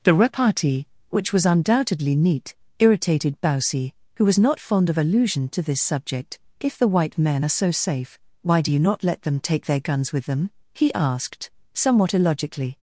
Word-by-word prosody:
The 180 -5 +6
repartee, 195 - +2 0.2
which 205 -2 -1
was 190 -2 +3
undoubtedly 175 - +2
neat, 155 -2 0 0.2
irritated 170 -10 +3
Bausi, 135 -3 -1 0.2
who 220 - +2
was 200 0 +4
not 280 +9 +3
fond 190 -5 +1
of 165 - -1
allusion 160 - +1
to 180 - -4
this 145 -5 -2
subject. 135 -3 -3 0.2
"If 280 -1 -4
the 245 - +4
white 175 -4 0
men 150 -2 +1
are 150 - -1
so 185 +4 +2
safe, 135 -5 -3 0.2
why 170 -1 +3
do 150 -1 -1
you 145 - +2
not 195 +8 +1
let 175 -2 -2
them 140 -3 -2
take 155 +1 -2
their 145 -2 0
guns 135 -3 -3
with 140 -3 -4
them?" 145 +8 -2 0.2
he 300 -2 +2
asked, 130 -5 -3 0.2
somewhat 220 -9 +2
illogically. 150 -6 -1
160 Hz, 180 wpm, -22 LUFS, 140-195 Hz, 0.2 s, The